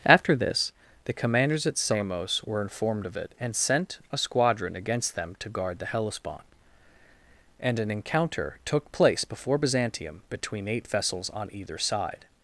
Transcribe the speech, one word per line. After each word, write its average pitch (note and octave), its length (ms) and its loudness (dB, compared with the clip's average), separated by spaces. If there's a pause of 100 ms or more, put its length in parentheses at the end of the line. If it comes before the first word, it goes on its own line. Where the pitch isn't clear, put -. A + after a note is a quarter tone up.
After E3 300 8
this, - 360 0 (340)
the A#2 80 -4
commanders C3+ 540 2
at C#3+ 100 -2
Samos F#2+ 680 -2
were G#2+ 180 -2
informed G#2+ 440 -2
of F#2+ 120 -6
it, - 220 -8
and A#2+ 160 -4
sent - 440 0 (140)
a D3 60 -4
squadron A2+ 560 2
against A2 400 -2
them E2+ 260 -6
to - 80 -8
guard F#2 300 -4
the F#2 80 -8
Hellespont; G2+ 580 -4 (1120)
and A#2+ 200 0
an G#2+ 120 0
encounter G#2+ 720 -2
took - 280 0
place A#2+ 340 4
before C3 320 -2
Byzantium A#2+ 720 0
between G#2 380 -6
eight A2+ 200 -4
vessels F#2 400 -2
on G2+ 240 -6
either F2+ 260 -8
side. - 460 -2 (200)